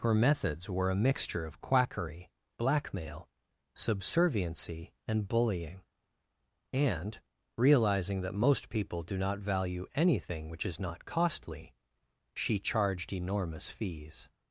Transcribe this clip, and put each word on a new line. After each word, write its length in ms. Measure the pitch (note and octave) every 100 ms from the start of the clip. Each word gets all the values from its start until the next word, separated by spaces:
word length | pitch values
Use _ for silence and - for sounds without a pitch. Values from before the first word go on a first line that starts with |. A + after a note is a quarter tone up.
Her 140 | A#2
methods 520 | G#2+ B2 D3+ E2 D2+ F#2
were 220 | F#2 F#2
a 60 |
mixture 500 | F#2+ B2 C3+ - E2+
of 160 | D#2+ -
quackery, 680 | - C3 B2+ - E2 D#2+ F2 _ _ -
blackmail, 720 | A#2+ D3 - F#2 D#2 D2 - _ _ _ _ -
subserviency 1200 | - G2+ - E3 F3 A#2+ F2 E2 - E2 E2 _ -
and 200 | A2 G2
bullying, 540 | A#2 A#2+ F#2 D#2+ F#2 _ _ _ _ _ _ _ _ _
and, 480 | C3 C#3+ D#2+ F#2 - _ _ _ -
realizing 640 | B2+ C#3 G#2+ G2 F2+ F#2+
that 240 | F2+ G2+
most 240 | B2+ C#3 -
people 340 | A2 G2+ E2+
do 140 | D#2+ F#2
not 220 | F#2+ G2+
value 480 | G2 F#2+ F#2 F2+ -
anything 560 | - F3 A2 - E2 D#2+
which 160 | E2 F#2+
is 120 | E2+
not 280 | F2+ E2+ -
costly, 680 | E3+ F3 - - D2 - _ _ _ _ _ _
she 240 | - - G#2
charged 520 | - A2 G2+ F#2 -
enormous 600 | F#2+ F2 G2+ E2+ D#2 -
fees. 580 | - G2+ D#2+ D2+ - - _ _